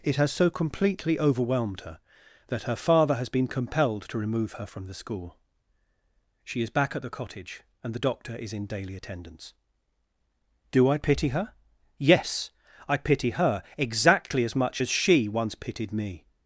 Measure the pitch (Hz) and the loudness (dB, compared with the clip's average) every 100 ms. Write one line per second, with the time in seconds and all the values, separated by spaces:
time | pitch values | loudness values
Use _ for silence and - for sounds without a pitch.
0 | - 135 147 - 180 - 160 - 196 185 | -2 0 0 4 2 4 -4 2 0 0
1 | 165 160 147 127 120 127 110 95 82 80 | -2 2 2 4 2 2 0 -6 -12 -16
2 | _ _ - - _ 120 - 120 - 165 | _ _ -20 -20 _ -6 -4 -2 4 6
3 | 151 123 127 131 127 135 120 156 135 104 | 6 2 0 0 0 0 -2 2 2 0
4 | - 117 107 113 110 - 104 101 95 95 | -6 -4 -2 0 -2 -6 -10 -10 -12 -12
5 | - 104 87 _ _ _ _ _ _ _ | -8 -8 -8 _ _ _ _ _ _ _
6 | _ _ _ _ - 120 113 147 139 147 | _ _ _ _ -8 -4 -2 0 0 -4
7 | 123 - 113 104 87 - _ _ 120 113 | -8 -10 -10 -10 -14 -18 _ _ -8 -2
8 | 135 - - 117 113 104 101 104 95 95 | -2 -2 -10 -10 -8 -6 -6 -6 -8 -10
9 | - 90 87 78 - _ _ _ _ _ | -10 -12 -12 -16 -20 _ _ _ _ _
10 | _ _ _ _ _ _ _ 131 127 147 | _ _ _ _ _ _ _ 4 4 4
11 | - 143 143 139 220 _ _ _ _ _ | 0 0 0 -2 -6 _ _ _ _ _
12 | 139 175 - - - _ _ - - 143 | 4 4 4 -8 -8 _ _ -20 -4 -2
13 | - 139 123 107 170 104 - - 131 113 | 2 2 2 2 0 0 -6 -6 -2 4
14 | 165 185 - 135 117 135 127 - 127 - | 4 4 2 0 0 0 0 -2 -2 0
15 | - 165 104 110 113 - - - 107 107 | 4 4 4 -2 -2 -4 -10 -8 -4 -4
16 | 104 85 _ _ | -4 -8 _ _